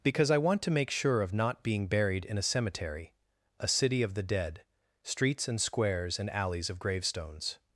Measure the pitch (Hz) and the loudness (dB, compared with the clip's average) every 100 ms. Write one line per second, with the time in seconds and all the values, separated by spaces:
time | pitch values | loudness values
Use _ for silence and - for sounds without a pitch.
0 | 139 131 147 151 160 202 - 151 135 - | 2 4 4 4 4 0 2 0 0 0
1 | 143 120 95 104 113 - 117 104 95 104 | 2 2 2 2 0 0 -2 0 2 2
2 | 101 95 - 104 - 127 110 - 85 76 | 2 0 -2 -4 0 0 -2 -4 -6 -8
3 | 82 _ _ _ _ _ 107 - 131 127 | -12 _ _ _ _ _ 0 2 2 2
4 | 110 98 95 101 80 82 _ _ _ _ | 0 -2 -2 -2 -2 -6 _ _ _ _
5 | - - 135 143 - 113 - - 107 90 | -10 0 0 0 -4 -2 -2 2 2 0
6 | 90 - 104 104 95 87 87 90 101 92 | -2 -4 -4 -2 -2 -2 -4 -4 -2 -2
7 | - 90 78 78 - - _ | -2 -6 -10 -8 -10 -10 _